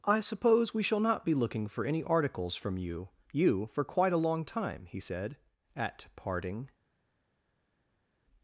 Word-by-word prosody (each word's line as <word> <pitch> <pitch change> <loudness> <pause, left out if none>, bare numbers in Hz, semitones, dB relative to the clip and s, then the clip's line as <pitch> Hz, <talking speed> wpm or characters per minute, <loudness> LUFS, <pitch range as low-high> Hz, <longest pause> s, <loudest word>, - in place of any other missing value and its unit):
"I 205 +1 +5
suppose 225 +1 +4
we 220 - 0
shall 210 +1 +2
not 225 +1 +2
be 160 - +3
looking 115 -4 -1
for 100 - -4
any 160 +2 0
articles 140 - +1
from 100 -2 -4
you 90 0 -6 0.2
you 100 +3 +3
for 145 +6 -1
quite 185 +6 +2
a 165 -1 +3
long 160 0 +1
time," 200 - -5
he - - -9
said, - - -5 0.4
at - - -5
parting. 95 +7 -5
155 Hz, 155 wpm, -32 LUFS, -, 0.4 s, I